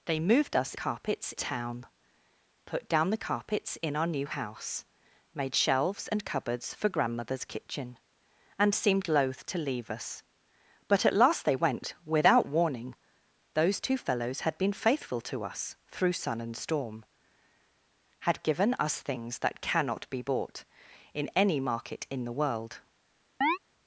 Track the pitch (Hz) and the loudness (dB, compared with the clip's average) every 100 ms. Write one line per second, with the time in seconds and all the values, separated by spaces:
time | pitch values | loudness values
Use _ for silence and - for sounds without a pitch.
0 | - 160 165 254 294 135 131 - 143 117 | 0 0 4 4 4 0 0 -4 -4 -4
1 | - - - - - 127 120 120 123 _ | -4 -4 -4 -8 -4 -2 -4 -6 -12 _
2 | _ _ _ _ _ _ - 143 - 160 | _ _ _ _ _ _ -6 -6 0 2
3 | 170 220 - 123 - - - - 160 147 | 2 0 -2 -4 -2 -4 -4 -6 -4 0
4 | 170 151 143 143 107 110 - - - _ | 0 -2 -4 -4 -6 -8 -10 -10 -12 _
5 | _ _ _ - 135 - - 131 160 202 | _ _ _ -4 -2 0 2 4 2 -2
6 | - 214 - 143 - 120 - - 208 170 | -4 -4 -2 -4 -2 -4 -4 -2 0 2
7 | 117 117 120 131 - - - - 123 120 | 0 -2 -4 -4 -4 -10 -8 -8 -8 -10
8 | _ _ _ _ _ - 208 196 208 196 | _ _ _ _ _ 2 2 4 2 2
9 | 180 151 135 131 - 175 143 127 117 113 | 4 4 4 -2 -6 -4 -2 -4 -4 -8
10 | - - _ _ _ _ _ _ _ 202 | -8 -12 _ _ _ _ _ _ _ 4
11 | - 196 254 339 - 135 160 120 - - | 4 6 6 6 2 4 2 2 -6 -12
12 | 160 156 165 240 - 151 170 123 123 - | 0 4 6 6 4 2 2 0 -8 -12
13 | _ _ _ _ _ - 170 202 - 262 | _ _ _ _ _ 0 2 0 -2 -2
14 | - 123 123 131 165 - 196 202 226 294 | 0 -2 -2 -2 -4 0 -2 2 2 0
15 | - 120 - 123 101 - - - _ - | -2 -6 -4 -6 -6 -8 -12 -14 _ 0
16 | 180 180 - 117 117 113 - 156 120 110 | 0 0 -4 -4 -4 -6 -4 -2 -4 -8
17 | 110 _ _ _ _ _ _ _ _ _ | -16 _ _ _ _ _ _ _ _ _
18 | _ _ - 160 - 147 214 - 151 - | _ _ -2 0 0 2 2 2 -2 -2
19 | - 120 117 - 127 - - 170 139 - | -4 -6 -8 -4 -4 -4 -2 0 0 -4
20 | - 127 120 127 95 - - - - - | -6 -6 -2 -2 -2 -8 -18 -20 -20 -20
21 | - 147 147 - 202 147 135 117 - - | -10 -6 -2 2 2 2 0 -4 -6 -12
22 | - 131 120 120 147 113 113 - _ _ | -6 -4 -4 -2 -2 -2 -6 -12 _ _
23 | _ _ _ _ - - _ _ | _ _ _ _ -2 -2 _ _